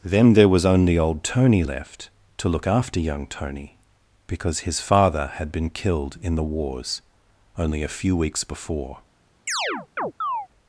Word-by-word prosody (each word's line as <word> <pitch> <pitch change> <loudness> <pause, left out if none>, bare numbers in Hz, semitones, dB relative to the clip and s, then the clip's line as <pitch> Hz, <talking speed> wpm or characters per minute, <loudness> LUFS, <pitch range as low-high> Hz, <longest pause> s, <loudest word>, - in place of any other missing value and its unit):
Then 105 +5 +7
there 105 -1 +9
was 95 0 +4
only 90 -2 +5
old 80 -1 0
Tony 125 -7 +4
left 70 -5 -8 0.3
to 90 - -2
look 80 -2 -2
after 120 -7 +1
young 70 -3 -5
Tony, 70 +1 -11 0.5
because - - -4
his - - -2
father 95 -8 +3
had 75 - -7
been 80 +1 -4
killed 80 -5 -4
in 85 -2 -2
the 80 - -2
wars, 75 -5 -5 0.6
only 75 -2 -3
a 75 - -6
few 95 -1 0
weeks 80 -3 -1
before. - - -9
80 Hz, 145 wpm, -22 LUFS, 75-95 Hz, 0.6 s, there